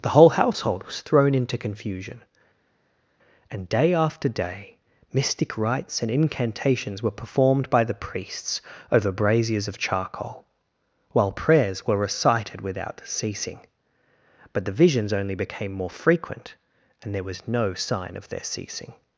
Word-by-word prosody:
The -, -, -2 dB
whole 160 Hz, +4 st, +11 dB
household -, -, 0 dB
was -, -, -7 dB
thrown 140 Hz, -2 st, +5 dB
into 125 Hz, -2 st, -1 dB
confusion, 105 Hz, +1 st, -8 dB, 1.3 s
and 95 Hz, -2 st, -10 dB
day 165 Hz, +3 st, +4 dB
after 160 Hz, -3 st, +1 dB
day 100 Hz, -2 st, -7 dB, 0.3 s
mystic 135 Hz, -2 st, -1 dB
rites 110 Hz, +3 st, -2 dB
and 115 Hz, -, -2 dB
incantations 125 Hz, -6 st, 0 dB
were 115 Hz, -, +1 dB
performed 130 Hz, +5 st, +2 dB
by 120 Hz, -2 st, +6 dB
the 120 Hz, +1 st, -4 dB
priests -, -, -6 dB, 0.3 s
over 105 Hz, -4 st, +4 dB
braziers 105 Hz, +1 st, +1 dB
of 100 Hz, -, -8 dB
charcoal, 95 Hz, -1 st, -4 dB, 0.7 s
while 100 Hz, -, +3 dB
prayers 120 Hz, -7 st, +2 dB
were 100 Hz, -, +3 dB
recited 105 Hz, +2 st, +1 dB
without 95 Hz, -1 st, -7 dB
ceasing; 105 Hz, -2 st, -4 dB, 0.9 s
but -, -, -2 dB
the 100 Hz, 0 st, -5 dB
visions 125 Hz, -, +5 dB
only 100 Hz, -2 st, -2 dB
became 100 Hz, +1 st, -6 dB
more 95 Hz, -2 st, -6 dB
frequent, 165 Hz, -, 0 dB, 0.5 s
and 100 Hz, -, -7 dB
there 95 Hz, -, -4 dB
was 90 Hz, -1 st, -10 dB
no 115 Hz, -4 st, 0 dB
sign 95 Hz, -, -4 dB
of -, -, -13 dB
their -, -, -8 dB
ceasing. -, -, -7 dB
110 Hz, 140 wpm, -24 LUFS, 100-130 Hz, 1.3 s, whole